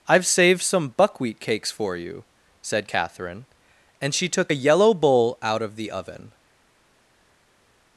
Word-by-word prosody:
"I've 185 Hz, -, +5 dB
saved 180 Hz, 0 st, +5 dB
some 175 Hz, -7 st, 0 dB
buckwheat 130 Hz, -, -1 dB
cakes -, -, -4 dB
for 90 Hz, -, -6 dB
you," 85 Hz, 0 st, -13 dB, 0.3 s
said -, -, -5 dB
Catherine, 90 Hz, +8 st, -6 dB, 0.5 s
and 140 Hz, 0 st, -2 dB
she 180 Hz, +5 st, 0 dB
took 180 Hz, 0 st, -1 dB
a -, -, +3 dB
yellow 155 Hz, -, +5 dB
bowl 125 Hz, -, +2 dB
out 110 Hz, 0 st, -2 dB
of 110 Hz, -1 st, -9 dB
the 110 Hz, -2 st, -9 dB
oven. 95 Hz, -2 st, -13 dB
135 Hz, 145 wpm, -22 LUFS, 110-180 Hz, 0.5 s, I've